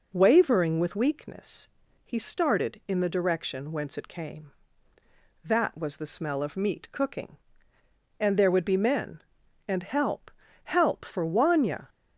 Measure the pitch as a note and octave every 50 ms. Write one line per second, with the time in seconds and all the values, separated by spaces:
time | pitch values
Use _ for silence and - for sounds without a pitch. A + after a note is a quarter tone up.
0 | _ _ - F3 F#3+ G#3 C#4+ F4 E4+ - B3 F#3+ F3 D#3+ D#3+ D#3+ E3+ F3 - G3
1 | A#3+ C#4+ D4 - - - - - - - - - - _ _ _ _ _ _ _
2 | _ _ - A#3 - - - - F4 D4+ A3+ E3+ C#3 A2+ - - _ - F#3+ F3+
3 | F3+ F3 E3 F3+ F3 F3+ E3 E3 - - - C3+ C#3 D3+ D#3+ D#3 D3 C#3+ - C#3+
4 | - - - F3 D#3+ D3 D3+ D#3 D#3 C#3+ _ _ _ _ _ _ _ _ _ _
5 | _ _ _ _ _ _ _ _ _ D#3 G#3 A#3 A3 - _ D3+ D#3+ D3 - -
6 | D#3 D3 - - E3 D3+ C#3+ C#3 D3 D3+ - F#3+ G3 G#3 E3+ - - - - -
7 | C#4 C#4 - - - - - _ _ _ - - _ _ _ _ _ _ _ _
8 | _ _ _ _ G#3+ G#3 G3 F#3+ G3+ F#3 F3+ F#3 E3+ G#3 F#3+ F#3+ G3+ A#3+ C#4+ A3+
9 | A#2 - - D#3 _ _ _ _ _ _ _ _ _ - F#3+ F3+ F#3 - - C#4+
10 | C#4+ G#3 - - _ - - _ _ _ _ _ _ - - F4+ E4 G#3+ - _
11 | - - - F#3 E3 E3 E3 G#3+ C4+ E4+ F4 D#4+ C4 F#3 B2+ - C3 - _ _
12 | _ _ _